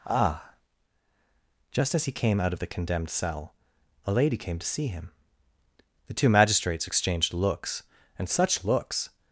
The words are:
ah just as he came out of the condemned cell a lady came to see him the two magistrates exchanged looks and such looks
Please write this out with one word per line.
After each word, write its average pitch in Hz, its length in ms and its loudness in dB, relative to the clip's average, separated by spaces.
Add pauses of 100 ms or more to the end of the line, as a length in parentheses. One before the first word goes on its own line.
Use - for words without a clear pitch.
ah 101 480 0 (1160)
just - 240 0
as 160 120 -2
he 131 60 -4
came 104 280 2
out 90 140 0
of 85 80 -6
the 85 80 -4
condemned 85 420 -2
cell 78 440 -6 (520)
a 101 60 0
lady 127 260 2
came 85 200 -6
to - 80 -8
see 151 200 -4
him 82 260 -6 (960)
the 110 80 -10
two 135 160 4
magistrates 104 560 6
exchanged - 480 -2
looks - 480 -2 (340)
and - 140 -6
such - 340 0
looks - 460 -2 (220)